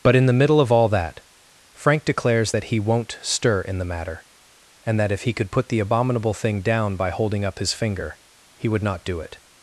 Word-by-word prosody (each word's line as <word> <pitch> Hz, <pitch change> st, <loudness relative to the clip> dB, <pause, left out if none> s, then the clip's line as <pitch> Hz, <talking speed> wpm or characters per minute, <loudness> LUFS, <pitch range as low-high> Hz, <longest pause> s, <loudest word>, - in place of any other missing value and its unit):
But 125 Hz, 0 st, +7 dB
in 130 Hz, 0 st, +6 dB
the 125 Hz, -, +5 dB
middle 145 Hz, +4 st, +6 dB
of 135 Hz, -5 st, +3 dB
all 115 Hz, -1 st, +6 dB
that, 90 Hz, -7 st, -2 dB, 0.5 s
Frank 150 Hz, +1 st, +2 dB
declares 115 Hz, -7 st, +1 dB
that 110 Hz, -3 st, -2 dB
he 115 Hz, -, -1 dB
won't 115 Hz, +2 st, -1 dB
stir -, -, +1 dB
in 95 Hz, -1 st, -6 dB
the 90 Hz, -, -4 dB
matter, 85 Hz, -2 st, -8 dB, 0.6 s
and 110 Hz, -1 st, 0 dB
that 105 Hz, -1 st, +1 dB
if 100 Hz, -, -3 dB
he 120 Hz, -, -1 dB
could 110 Hz, -5 st, -4 dB
put 130 Hz, -, -1 dB
the 115 Hz, -, 0 dB
abominable 115 Hz, +1 st, +1 dB
thing 105 Hz, -1 st, -2 dB
down 105 Hz, -2 st, 0 dB
by 95 Hz, -1 st, -1 dB
holding 105 Hz, -1 st, -2 dB
up 95 Hz, -, -5 dB
his 95 Hz, -3 st, +1 dB
finger, 105 Hz, -4 st, -5 dB, 0.4 s
he 115 Hz, -, -3 dB
would 110 Hz, -1 st, -1 dB
not 95 Hz, -4 st, -3 dB
do 90 Hz, -4 st, -5 dB
it. -, -, -15 dB
110 Hz, 225 wpm, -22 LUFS, 100-120 Hz, 0.6 s, But